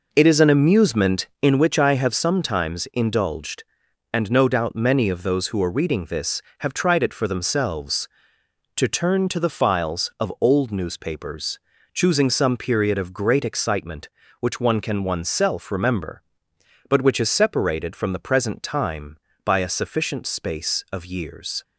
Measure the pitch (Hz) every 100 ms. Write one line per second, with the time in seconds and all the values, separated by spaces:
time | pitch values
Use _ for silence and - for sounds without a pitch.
0 | _ - 156 151 156 143 147 208 208 110
1 | 95 92 - _ 139 135 160 - 139 135
2 | 131 - 165 190 - 101 80 85 - 123
3 | 113 110 90 78 73 - - _ _ _
4 | _ 117 101 127 131 120 117 - 120 139
5 | 107 90 95 92 - 107 90 104 170 113
6 | 80 82 71 - _ _ 143 - 180 175
7 | 120 - 104 92 90 143 117 80 71 -
8 | - _ _ _ _ _ _ - 123 -
9 | 175 190 185 175 160 - 117 92 80 -
10 | - _ 107 - 120 143 127 101 87 -
11 | 87 78 73 78 - - _ _ _ -
12 | 180 143 131 - 135 123 - 113 104 98
13 | 92 92 104 139 120 - - 101 78 80
14 | - _ _ _ 120 - 120 110 - 104
15 | 95 90 85 - 196 90 - 95 117 113
16 | 78 - _ _ _ _ _ _ _ 139
17 | 135 123 110 - 214 139 92 80 82 -
18 | 98 90 - 131 113 - - 147 104 78
19 | 73 76 _ _ - 95 90 - 101 156
20 | - 135 - - 92 78 - - - 95
21 | 87 90 78 - - - -